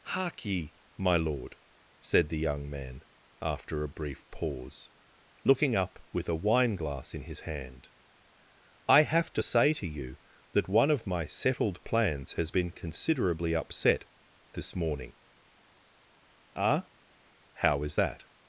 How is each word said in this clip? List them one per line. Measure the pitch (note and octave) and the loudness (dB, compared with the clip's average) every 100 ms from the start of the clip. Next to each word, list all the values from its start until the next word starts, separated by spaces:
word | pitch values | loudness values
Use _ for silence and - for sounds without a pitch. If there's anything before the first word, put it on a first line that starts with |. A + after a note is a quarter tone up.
"Hark | - F#3 F3+ - | -4 -2 -2 -4
ye, | G2+ F#2 D2+ _ _ - | -2 -2 -2 _ _ 0
my | F#2+ | 4
lord," | F2 D#2+ C#2+ B1+ - _ _ _ _ | 4 4 0 -6 -14 _ _ _ _
said | - F#2+ D#2 | 4 4 4
the | D#2+ | 0
young | D#2 D2 C#2+ | 0 0 -4
man, | C#2+ C2 C2 - _ - _ | -6 -8 -10 -16 _ -20 _
after | E2 D2 - D#2 | -4 -4 -4 -4
a | D2+ | -4
brief | C#2+ D2+ C2 - | -4 -6 -6 -12
pause, | - D#2+ C2 C2 - - - - - - - | -4 -4 -4 -8 -12 -14 -18 -20 -20 -20 -2
looking | A#2 C3 C#3+ | 2 2 2
up | G#2+ F#2 - - | 0 -2 -6 -6
with | F2 E2 | -4 -2
a | |
wine | E2 G2+ B2 B2 | -2 2 2 2
glass | F#2+ D2+ C#2 - | 0 -4 -4 -6
in | D2+ | -10
his | D2 D#2 | -8 -8
hand, | - D2+ B1+ B1+ - - _ _ _ _ - _ - _ - | -6 -6 -8 -14 -20 -20 _ _ _ _ -20 _ -20 _ 4
"I | C#3 | 4
have | C#3+ E3 - | 6 0 0
to | - | -2
say | - A#2 C#3 | 2 4 2
to | D#3 F#2 | 0 -6
you, | D2 B1+ C2+ - - - | -6 -8 -10 -20 -20 -2
that | G2+ F#2+ | -2 2
one | G#2 C#3+ | 4 4
of | D3 - | 2 0
my | F2 D#2+ | -2 -2
settled | - C3 C3 A#2 F2+ | 0 0 2 -2 -2
plans | - A2+ G2+ C#2+ C#2+ | -2 2 2 0 -4
has | - E2 | -4 0
been | F#2 F2 | 0 -2
considerably | - E2+ - - D3 F#2+ E2 E2+ | -4 -4 -2 0 2 2 2 0
upset | E2 - - B2+ D#2+ - _ _ _ _ | 0 -2 0 2 2 -4 _ _ _ _
this | - - | -2 -2
morning." | F#2 E2 C#2+ A#1+ - _ _ _ _ _ _ _ _ _ _ _ _ - | 0 0 -2 -6 -14 _ _ _ _ _ _ _ _ _ _ _ _ -14
"Ah, | - G2+ D3+ - - _ _ _ _ _ | -2 0 0 -4 -20 _ _ _ _ _
how | - E2 D2 | 0 2 2
is | D2+ | 0
that?" | - E2+ - - _ | 0 0 -2 -18 _